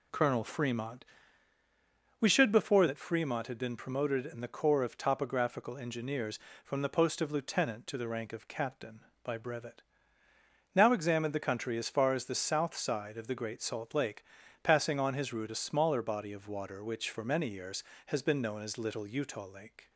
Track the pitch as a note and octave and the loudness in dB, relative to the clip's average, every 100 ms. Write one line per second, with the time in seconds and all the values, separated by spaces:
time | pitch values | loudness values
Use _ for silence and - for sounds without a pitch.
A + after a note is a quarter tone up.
0 | _ - D3 B2 G#2+ - C#3+ A#2 A2+ B2+ | _ 2 2 4 -2 0 0 0 -4 -10
1 | - - _ _ _ _ _ _ _ _ | -18 -20 _ _ _ _ _ _ _ _
2 | _ _ A3 - B3+ G#3 - G3+ E3+ C3+ | _ _ 4 6 6 6 6 6 6 2
3 | - E3+ D3+ A#2+ A2+ A#2 B2 A#2 - C3 | -2 -2 0 -2 -4 -4 -4 -6 -6 -2
4 | C#3+ C3+ B2 A#2 A#2+ - D#3 C#3+ B2 - | 0 0 -2 -8 -8 0 2 4 2 0
5 | - C3+ B2+ B2+ A#2+ - - C3 A#2+ A#2 | 0 0 0 0 0 -2 -10 -8 -8 -6
6 | B2 C#3+ G#2+ - - - - C#3 C#3 - | -4 -4 -4 -6 -14 -20 -6 -4 0 2
7 | E3 - D3 D3 - - D3 A2 - C3 | 2 2 -2 -2 -2 0 0 -4 -8 -6
8 | A#2+ A2+ A2+ A2 - - C3+ - A#2 A2 | -4 -4 -6 -10 -10 -4 -4 -4 -16 -16
9 | - _ - A2+ A#2+ A#2+ A#2 - _ _ | -20 _ -8 -6 -6 -8 -10 -18 _ _
10 | _ _ _ _ _ _ _ F#3 A3+ A#3 | _ _ _ _ _ _ _ 6 6 6
11 | D#3+ D#3+ D#3 D3 - A#2+ B2+ A#2 A2+ - | 4 2 2 0 0 0 0 -2 0 2
12 | C3+ C3 - B2+ - D#3 E3 - - A2 | 4 2 -2 -2 2 0 0 -2 -2 -4
13 | G#2 A2 A2+ A#2+ A2+ - - A#2 A2+ D3+ | -4 -10 -6 -4 -4 -4 -6 -6 -2 0
14 | A2+ - _ - - - - D3+ - C#3 | 0 -2 _ -20 -20 -2 4 4 4 0
15 | C3+ C3+ C#3 A2+ A2 A2 - D3 D#3+ C3 | 0 0 -2 -4 -4 -4 -2 2 4 2
16 | A2 G#2 G#2 G2+ G2+ G2+ G2 F#2+ A2 A2+ | 0 -4 -6 -10 -8 -8 -6 -8 -6 -4
17 | - - A2 D#3+ C3+ G2 F#2 G2 - - | -4 -4 -2 0 -2 -6 -8 -8 -10 -20
18 | - C#3+ D#3+ D3 A2+ G#2+ G#2+ A#2+ A2 A2+ | -4 -2 0 0 -2 -4 -8 -4 -4 -4
19 | G#2 B2+ C#3 - G2 G2 G#2+ - - | -6 -6 -6 -8 -12 -16 -20 -20 -20